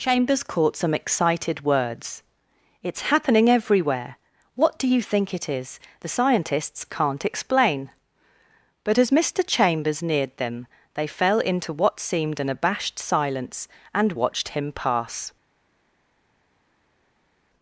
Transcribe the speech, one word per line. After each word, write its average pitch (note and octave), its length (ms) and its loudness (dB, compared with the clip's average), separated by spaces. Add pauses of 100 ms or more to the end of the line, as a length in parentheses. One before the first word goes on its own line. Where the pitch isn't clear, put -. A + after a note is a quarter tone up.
Chambers B3+ 400 2
caught D3+ 340 0
some D#3 200 0
excited E3+ 680 -2
words: C3 600 -2 (580)
"It's - 320 -6
happening A#3 340 4
everywhere... D3+ 680 2 (380)
What - 240 2
do C4 80 0
you B3+ 120 4
think G3+ 320 -2
it - 160 -6
is... C3 320 -8 (200)
The - 160 -8
scientists A3 720 0
can't C#3+ 400 -2
explain..." E3 680 0 (960)
But A3 120 2
as B3 140 4
Mister E4 320 2
Chambers D#3+ 580 2
neared D3 360 0
them A#2+ 300 -4 (260)
they D#3 140 -4
fell F#3+ 340 2
into F3+ 320 -2
what E3+ 260 0
seemed D#3 400 -2
an C3+ 100 -2
abashed - 480 -2
silence C#3 680 -4 (240)
and G#3 220 0
watched - 380 -2
him D3 240 -4
pass. - 580 -4 (2250)